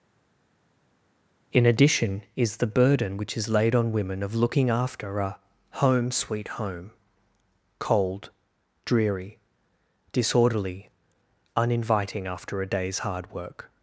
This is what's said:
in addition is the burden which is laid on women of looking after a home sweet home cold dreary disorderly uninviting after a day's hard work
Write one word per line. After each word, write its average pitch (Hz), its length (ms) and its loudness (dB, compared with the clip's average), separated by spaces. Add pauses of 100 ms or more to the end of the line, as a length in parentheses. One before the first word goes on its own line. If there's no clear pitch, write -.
(1500)
in 120 120 6
addition 117 560 4 (120)
is 117 240 -2
the 120 100 0
burden 123 500 2
which 101 180 -6
is 107 140 -4
laid 110 260 2
on 117 160 2
women 98 320 -2
of 101 100 -6
looking 120 360 2
after 113 500 -2
a 98 180 -2 (340)
home 123 380 2
sweet 107 380 -6
home 95 440 -8 (880)
cold 98 520 0 (560)
dreary 104 520 0 (760)
disorderly 110 760 0 (680)
uninviting 110 680 0
after 92 340 -6
a 95 60 -4
day's 95 320 -2
hard 90 320 -6
work - 400 -12 (120)